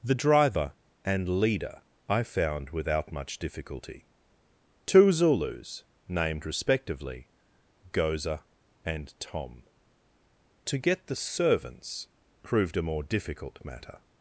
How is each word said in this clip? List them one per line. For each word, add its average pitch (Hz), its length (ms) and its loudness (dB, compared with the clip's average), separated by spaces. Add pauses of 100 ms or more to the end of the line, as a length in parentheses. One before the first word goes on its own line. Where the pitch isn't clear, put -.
The 127 120 2
driver 127 580 4 (320)
and 92 340 0
leader 107 440 0 (260)
I 110 140 2
found 76 480 -2
without 78 400 -2
much 71 260 -8
difficulty, - 720 -10 (800)
two 196 240 10
Zulus, 101 720 0 (240)
named 80 360 -2
respectively 69 880 -4 (640)
Goza 80 520 -2 (400)
and 78 360 -6
Tom; 60 420 -10 (1040)
to 139 120 -4
get 170 300 -2
the 131 80 -4
servants - 920 -2 (340)
proved 101 340 2
a 87 60 2
more 78 200 -4
difficult 73 640 -6
matter. - 380 -14 (180)